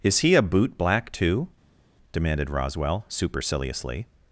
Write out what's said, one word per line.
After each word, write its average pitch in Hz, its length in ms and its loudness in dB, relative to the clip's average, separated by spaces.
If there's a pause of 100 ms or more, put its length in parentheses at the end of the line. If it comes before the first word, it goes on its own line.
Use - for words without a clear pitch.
"Is 98 160 2
he 165 140 6
a 160 80 8
boot 95 380 2
black, 92 320 0
too?" 98 360 0 (640)
demanded 76 400 -2
Roswell, 71 560 -2
superciliously. 67 1000 -4 (240)